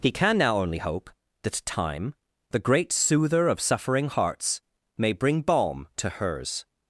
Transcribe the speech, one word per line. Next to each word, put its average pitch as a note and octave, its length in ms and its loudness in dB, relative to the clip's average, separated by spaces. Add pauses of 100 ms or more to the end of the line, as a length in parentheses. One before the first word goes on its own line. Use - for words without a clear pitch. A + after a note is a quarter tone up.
He B2+ 100 2
can G#3 260 2
now B2 200 4
only E2+ 220 0
hope, E2 300 -6 (340)
that - 220 -4
time, E2+ 500 -4 (360)
the A#2+ 80 0
great C#3 340 2
soother D#3 560 2
of A2+ 120 0
suffering C3 480 0
hearts, - 520 -2 (360)
may A2 160 0
bring C#3+ 280 0
balm F#2 560 0
to - 140 -4
hers. D#2 560 -6 (240)